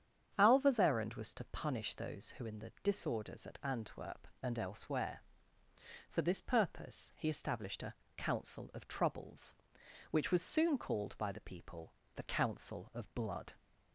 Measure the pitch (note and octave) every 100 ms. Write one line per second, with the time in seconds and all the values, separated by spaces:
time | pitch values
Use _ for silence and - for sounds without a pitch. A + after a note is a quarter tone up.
0 | _ _ _ - G#3 C4+ C#4 A#3 F3 A#2
1 | G#2+ A2 A2 - - - D3+ B2 - -
2 | G#2+ G2 - - A2+ G#2+ G#2 - G3+ G3
3 | D#3 A2+ G#2+ - - - C#3 B2 G#2+ -
4 | F2 - - - B2+ A#2 F#2 G#2+ - C3+
5 | F#2 - - - _ _ _ - - -
6 | - - D3+ F#3+ - A#3+ F#3 - - -
7 | - - D#3 D3+ - A#2 G#2 - - -
8 | _ - - A#2+ - - A2+ - - -
9 | E3 - - - - - _ - - -
10 | - D#3 - F3+ - - E4 C#4+ - A2
11 | G#2 - G#2 G2 - F2+ - E2+ D#2+ _
12 | _ - - - B2 - - G2 - A#2+
13 | - - A2 F2+ - - _ _ _